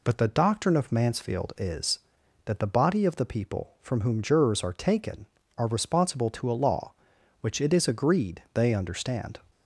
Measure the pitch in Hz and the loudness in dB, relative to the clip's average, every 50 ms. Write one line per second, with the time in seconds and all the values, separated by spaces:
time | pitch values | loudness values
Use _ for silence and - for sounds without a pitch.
0 | _ - 117 - 117 110 - - 165 202 214 - - 190 170 151 131 - 120 113 | _ 0 2 2 0 2 4 4 4 4 2 2 2 2 2 2 0 0 0 2
1 | 120 120 113 - - - 98 87 - - - - 107 90 82 - - - - - | 2 2 0 -4 -6 -6 -4 -4 -6 -8 -8 -6 -6 -4 -4 -4 -4 -4 -4 -6
2 | _ _ _ _ _ _ _ _ _ - 107 - 110 101 - 120 139 170 185 214 | _ _ _ _ _ _ _ _ _ -6 -2 -2 -2 0 2 4 4 4 2 2
3 | 202 180 156 - 123 - - 110 98 _ - - - - _ _ _ - 131 117 | 0 0 0 -2 -6 -4 -2 -6 -6 _ -6 -8 -8 -10 _ _ _ -4 -2 -2
4 | 98 123 113 110 107 - 147 160 151 117 104 - - 90 90 - - 180 214 214 | 0 0 -2 -2 2 2 4 4 4 4 2 0 -2 -6 -6 -2 0 0 0 0
5 | - - 82 - 101 _ _ _ _ _ _ - 120 113 113 107 - - - 170 | -2 -8 -10 -10 -16 _ _ _ _ _ _ -2 -2 0 0 -2 0 2 2 2
6 | 180 180 - 127 120 110 - - - 120 117 120 139 131 87 - - - _ _ | 2 2 0 -2 -2 -2 -2 -4 -4 -4 -2 0 2 0 0 0 -4 -10 _ _
7 | _ _ _ _ _ _ _ _ - 113 - - 139 147 175 175 - - 120 110 | _ _ _ _ _ _ _ _ -6 -6 -2 0 0 2 2 2 2 0 -2 0
8 | 135 151 185 185 113 90 80 - - _ _ 113 117 120 113 101 95 87 85 - | 2 2 2 2 0 -4 -6 -12 -16 _ _ 2 2 2 2 0 -2 -4 -6 -6
9 | - - 127 110 - - - - - _ _ _ _ | -6 -4 -4 -6 -6 -10 -12 -16 -18 _ _ _ _